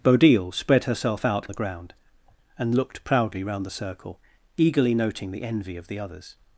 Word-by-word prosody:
Bodil 125 - +7
spread 130 +6 +3
herself 120 -3 -2
out 100 0 -1
the 100 - -10
ground, 95 -5 -7 0.7
and 120 0 0
looked 130 0 -2
proudly 110 -8 +1
round 100 -1 -5
the 95 - -10
circle, 95 -2 -10 0.4
eagerly 145 -7 +4
noting 110 -4 -2
the 105 +5 -9
envy 100 -6 -6
of 85 0 -13
the 100 - -8
others. 90 -3 -12
105 Hz, 175 wpm, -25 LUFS, 95-120 Hz, 0.7 s, Bodil